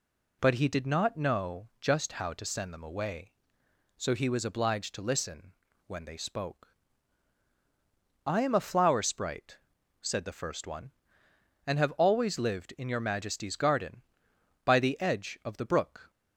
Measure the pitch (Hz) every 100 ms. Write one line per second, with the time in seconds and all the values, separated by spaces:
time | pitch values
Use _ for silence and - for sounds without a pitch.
0 | _ _ _ _ 131 120 143 139 131 151
1 | 220 156 143 110 90 87 110 _ - 151
2 | - - 90 82 104 - 95 82 80 92
3 | 104 85 - _ _ _ _ _ _ _
4 | - 117 131 120 110 117 113 107 - -
5 | 101 135 - 78 92 _ _ _ _ 90
6 | 82 82 - 110 90 - - _ _ _
7 | _ _ _ _ _ _ _ _ _ _
8 | _ _ 139 185 269 214 - 180 180 123
9 | - - 92 73 - - _ _ _ _
10 | - 104 90 - 82 - 82 78 135 _
11 | _ _ _ _ _ _ - 143 147 151
12 | 180 226 226 - 117 95 - - 123 120
13 | 113 101 101 - 101 - 147 139 87 -
14 | _ _ _ _ _ _ - 127 131 139
15 | 185 110 - - 127 107 117 165 95 -
16 | - _ _